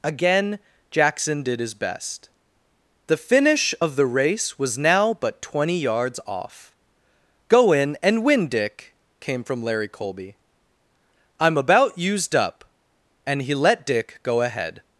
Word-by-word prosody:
Again 185 +7 +1 0.3
Jackson 150 -1 +1
did 125 -2 -3
his 115 -2 -6
best. 105 - -7 0.8
The 160 - +2
finish 275 - +3
of 165 -5 -1
the 140 -1 +3
race 135 - -1
was 135 -3 -2
now 190 +9 +4
but - - -6
twenty 150 +4 -2
yards 125 -3 -2
off. - - -11 0.7
"Go 240 +1 +7
in 140 +1 +1
and 210 +5 +3
win, 280 - +3
Dick," 105 -7 -5 0.2
came 130 -3 -5
from 120 0 -6
Larry 110 -2 -3
Colby. 95 0 -11 1.0
"I'm 160 -1 +4
about 185 - +4
used 185 -1 -1
up," - - -1 0.6
and 140 0 -2
he 145 +2 -2
let 160 +11 +2
Dick 115 - -3
go 120 -1 0
ahead. 120 -1 -5
145 Hz, 140 wpm, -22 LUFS, 125-185 Hz, 1.0 s, Go